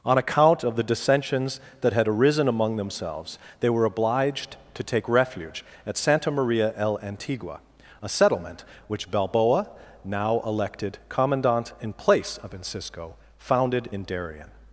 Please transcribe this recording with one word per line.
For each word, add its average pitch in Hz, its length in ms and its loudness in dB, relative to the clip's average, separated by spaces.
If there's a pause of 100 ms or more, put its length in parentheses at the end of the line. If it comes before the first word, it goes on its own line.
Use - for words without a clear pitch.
On 127 140 4
account 156 460 4
of 117 120 -2
the 113 80 0
dissensions 135 760 0 (220)
that 120 120 4
had 110 140 4
arisen 135 400 4
among 113 300 0
themselves, 85 600 -8 (220)
they 123 100 2
were 113 160 4
obliged 123 720 0 (160)
to - 100 -8
take - 240 -2
refuge 113 560 0 (220)
at 104 120 -6
Santa 156 340 2
Maria 117 440 2
el 104 260 -2
Antigua, 101 580 -8 (420)
a 104 80 -10
settlement 90 540 0 (240)
which - 240 -8
Balboa, 113 580 2 (340)
now 104 400 -2
elected 107 540 -4 (120)
commandant 131 720 0
in 110 120 -8
place - 480 0
of 98 100 -14
Encisco, 87 640 -12 (240)
founded 123 540 0
in 98 140 -8
Darien. 85 460 -8 (220)